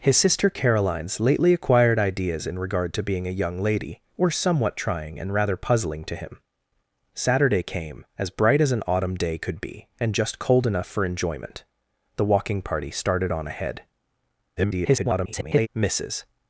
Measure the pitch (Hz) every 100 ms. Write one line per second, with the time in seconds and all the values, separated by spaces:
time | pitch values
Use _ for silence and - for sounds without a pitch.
0 | - 131 190 - 196 - 127 110 98 82
1 | 82 - 113 - 175 175 - 120 120 110
2 | 101 95 90 80 80 90 92 95 90 -
3 | 101 92 92 92 87 90 107 107 67 -
4 | _ - 175 - 185 165 110 - - 85
5 | 78 80 95 104 104 92 - 120 90 76
6 | 78 82 78 - _ _ _ _ _ _
7 | _ - - 131 143 101 - 92 78 64
8 | - - 95 - 110 147 147 117 - 90
9 | 92 92 87 80 - 80 - - _ _
10 | 117 104 107 - - 127 120 95 - -
11 | 92 90 87 71 53 - _ _ _ _
12 | _ - 104 101 - 98 - 80 73 -
13 | - 90 90 82 76 - 78 60 - _
14 | _ _ _ _ _ - 104 90 87 131
15 | 127 92 90 - - - 113 113 98 -
16 | - - - _